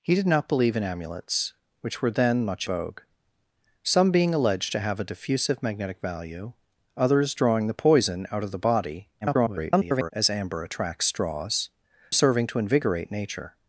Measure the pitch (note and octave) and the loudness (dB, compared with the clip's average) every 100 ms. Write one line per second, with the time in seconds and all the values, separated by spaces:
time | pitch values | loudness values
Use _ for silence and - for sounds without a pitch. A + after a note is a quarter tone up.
0 | - F3+ F#3+ D#3 - C3+ A#2+ A2 G2 F2 | 2 2 4 2 2 2 4 2 -2 -4
1 | E2 F2 - - - _ _ _ A2+ - | -6 -8 -6 -6 -6 _ _ _ -10 -2
2 | B2 A2+ B2 B2 G#2+ F#2 - F2+ E2 - | -2 2 2 2 0 -4 -4 -4 -4 -10
3 | _ _ _ _ _ _ _ _ - F3+ | _ _ _ _ _ _ _ _ 0 4
4 | F#3+ F3 F3 E3 A#2 F#2+ - A2+ G#2 G2+ | 4 4 2 2 2 0 -2 -4 -2 -4
5 | G2 F#2 - C3+ - C3 A#2+ G2+ G2 F#2 | -6 -8 -4 -2 -2 -2 -4 -4 -6 -6
6 | F#2 E2+ E2 E2+ A2 - _ _ _ - | -8 -8 -10 -10 -12 -14 _ _ _ -2
7 | B2+ C#3+ C#3+ - B2 A2+ A2 - D3+ D#3 | 2 4 2 2 2 2 0 2 6 6
8 | G2+ F2+ F#2+ G#2 G#2 F#2+ A2+ A#2 D#2+ E2 | 4 -4 -6 -6 -6 -2 2 2 -2 -10
9 | G#2 _ G#2+ C#3 A#2 F#2+ D#2+ F#3 E2+ B2+ | -14 _ 0 2 0 -2 0 0 2 -2
10 | E2 G#2 G2 G#2 F#2+ E2 E2 - F2+ D#2+ | -2 -2 -2 0 -4 -4 -6 -6 -6 -4
11 | - - F2 D2+ F#2 - - _ _ _ | -4 -2 -4 -4 -4 -6 -6 _ _ _
12 | _ - C#3 A#2+ A#2 A#2+ G#2 C#3+ B2 E2+ | _ 2 4 4 0 -2 0 2 2 -2
13 | - G#2 G2+ - D2 _ | -4 -8 -8 -10 -12 _